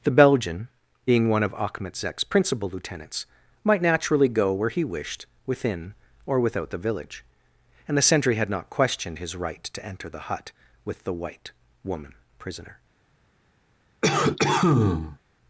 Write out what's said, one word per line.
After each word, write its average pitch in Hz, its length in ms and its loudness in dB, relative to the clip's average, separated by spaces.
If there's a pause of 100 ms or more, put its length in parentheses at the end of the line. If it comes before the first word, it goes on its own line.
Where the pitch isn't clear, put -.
The 147 80 0
Belgian, 123 560 6 (380)
being 117 240 4
one 107 140 4
of 101 100 0
Achmet 101 420 -6
Zek's - 280 -6
principal 113 480 0
lieutenants, 87 560 -10 (360)
might 208 200 2
naturally 160 440 4
go 107 240 2
where 101 200 -2
he 175 120 -2
wished 82 440 -8 (180)
within 101 480 -4 (320)
or 135 140 0
without 107 320 -2
the 87 80 -6
village, 98 440 -6 (640)
and 147 80 -2
the 143 60 2
sentry 143 320 4
had 107 160 -2
not 98 220 -4
questioned 95 480 -2
his 87 180 -10
right 87 280 -8
to - 220 -12
enter 92 220 -10
the 78 200 -12
hut - 240 -8 (340)
with - 180 -8
the 95 100 -4
white, 85 380 -10 (320)
woman 78 300 -8 (240)
prisoner. 85 420 -14 (2750)